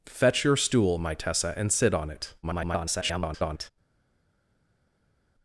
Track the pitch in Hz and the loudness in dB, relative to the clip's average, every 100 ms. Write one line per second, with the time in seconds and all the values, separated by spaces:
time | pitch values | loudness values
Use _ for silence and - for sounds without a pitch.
0 | - - 127 - 147 139 - 127 95 85 | -18 2 4 4 2 2 4 4 4 2
1 | 82 78 - 82 87 80 104 - 113 90 | -2 -4 -2 -2 -2 -2 0 2 4 2
2 | 78 73 - - 82 85 82 87 82 - | -4 -8 -14 -8 -4 -2 -2 -2 -2 -4
3 | - 90 80 76 80 76 - _ _ _ | -2 -2 -4 -2 -4 -4 -12 _ _ _
4 | _ _ _ _ _ _ _ _ _ _ | _ _ _ _ _ _ _ _ _ _
5 | _ _ _ _ | _ _ _ _